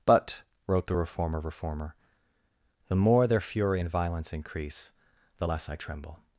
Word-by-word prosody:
"But," -, -, +6 dB, 0.3 s
wrote 95 Hz, -2 st, +2 dB
the 90 Hz, -, 0 dB
Reformer 85 Hz, -2 st, -1 dB
Reformer, 80 Hz, -1 st, -7 dB, 0.9 s
"the 95 Hz, -, 0 dB
more 120 Hz, +6 st, +7 dB
their 115 Hz, -3 st, +4 dB
fury 95 Hz, -2 st, 0 dB
and 85 Hz, -1 st, -2 dB
violence 85 Hz, -2 st, -2 dB
increase, 75 Hz, -1 st, -5 dB, 0.5 s
the 85 Hz, -, -1 dB
less 80 Hz, -1 st, -2 dB
I -, -, -6 dB
tremble." 80 Hz, +3 st, -10 dB
85 Hz, 150 wpm, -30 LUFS, 80-95 Hz, 0.9 s, more